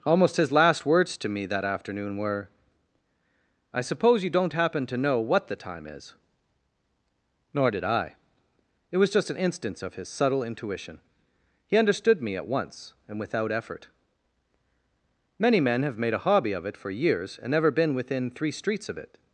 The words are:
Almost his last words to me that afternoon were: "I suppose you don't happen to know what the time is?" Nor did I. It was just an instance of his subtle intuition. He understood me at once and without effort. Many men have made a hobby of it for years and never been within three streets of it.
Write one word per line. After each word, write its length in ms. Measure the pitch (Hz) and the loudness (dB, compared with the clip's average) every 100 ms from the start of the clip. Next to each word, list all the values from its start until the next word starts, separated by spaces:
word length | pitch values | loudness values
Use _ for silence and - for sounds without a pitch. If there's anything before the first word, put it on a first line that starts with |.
Almost 320 | - 175 170 - | 4 4 4 4
his 140 | 147 | 2
last 340 | 147 170 156 | 6 6 4
words 320 | 139 170 175 - | 2 2 2 -2
to 120 | 104 | -6
me 160 | 101 | -4
that 180 | 95 98 | -4 -2
afternoon 540 | 98 98 - 101 101 101 | -2 -4 -6 -6 -6 -4
were: 320 | 104 101 101 _ _ _ _ _ _ _ _ _ _ _ _ | -4 -4 -6 _ _ _ _ _ _ _ _ _ _ _ _
"I 100 | 123 | -6
suppose 420 | 127 139 233 233 | -4 2 4 4
you 80 | 180 | 2
don't 220 | 180 180 | 0 0
happen 340 | 156 170 151 127 | 0 0 -2 -4
to 100 | 123 | -2
know 220 | 143 123 | 0 0
what 280 | 113 190 - | 2 0 0
the 80 | |
time 300 | - - 85 | -10 -8 -12
is?" 300 | 76 71 - _ _ _ _ _ _ _ _ _ _ _ _ _ _ | -12 -16 -18 _ _ _ _ _ _ _ _ _ _ _ _ _ _
Nor 160 | 143 127 | 0 2
did 140 | 101 | 0
I. 320 | 90 113 82 - _ _ _ _ _ _ _ | -2 -2 -4 -12 _ _ _ _ _ _ _
It 80 | 180 | 0
was 140 | 196 | 2
just 180 | 208 - | 2 -2
an 80 | 147 | -2
instance 460 | 180 170 113 90 | -4 -2 -8 -8
of 100 | 92 | -10
his 160 | - 90 | -10 -12
subtle 340 | - 139 135 | 0 0 0
intuition. 580 | 117 113 107 90 - 78 _ _ _ _ _ _ _ | -4 -8 -8 -8 -10 -18 _ _ _ _ _ _ _
He 80 | 208 | 2
understood 460 | 214 - 226 202 | 2 2 2 2
me 120 | 113 | 0
at 140 | 95 80 | -4 -2
once 460 | 131 76 - - _ - | -2 -4 -10 -20 _ -10
and 120 | 107 | -8
without 320 | 101 113 110 | -4 -2 -2
effort. 360 | 110 - 85 - _ _ _ _ _ _ _ _ _ _ _ _ _ _ _ | -4 -6 -14 -14 _ _ _ _ _ _ _ _ _ _ _ _ _ _ _
Many 220 | 226 214 | 4 4
men 220 | 131 120 | 4 2
have 160 | 147 110 | 0 -2
made 160 | 117 | -2
a 100 | 107 | 0
hobby 280 | 180 202 113 | 2 2 2
of 120 | 92 | -4
it 140 | 90 - | -6 -8
for 120 | 101 | -8
years 480 | 98 165 95 98 - | -2 0 0 -4 -8
and 80 | 120 | -2
never 200 | 151 156 | 2 2
been 240 | 131 160 | 2 0
within 360 | 127 123 135 123 | 0 -2 -4 -4
three 220 | - 156 | -4 -6
streets 360 | - - 214 - | -4 -4 -4 -6
of 80 | 80 | -12
it. 220 | - _ _ | -12 _ _